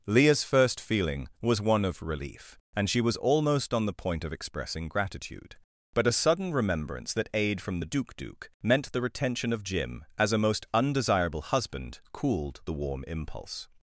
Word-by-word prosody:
Leah's 135 +7 +7
first 130 -4 +4
feeling 75 - -1 0.2
was 115 -2 +3
one 110 -1 +3
of 90 - -4
relief, 75 -3 -8 0.2
and 100 -1 +1
she 120 +6 +3
was 115 -1 +1
almost 145 0 +2
on 115 -3 +1
the 100 - -2
point 85 -2 -4
of - - -6
expressing 80 0 -6
gratitude, 100 +5 -5 0.4
but 120 0 +3
a 120 - +5
sudden 175 +3 +3
remembrance 80 - -2
that - - -2
aid 105 -3 +1
from 90 -4 -4
the 80 - -5
Duke 130 - -3
Duke - - -13
meant 125 +5 +3
the 125 - 0
retention 125 -2 -1
of 110 -3 -2
Jim 85 -11 -4
as 110 0 +4
a 110 - +4
most 110 -1 +1
undesirable 115 - +2
husband, 65 -3 -3
cooled 70 -4 -2
the - - -5
warm 70 -3 -5
impulse. 80 -2 -8
105 Hz, 175 wpm, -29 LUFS, 80-120 Hz, 0.4 s, Leah's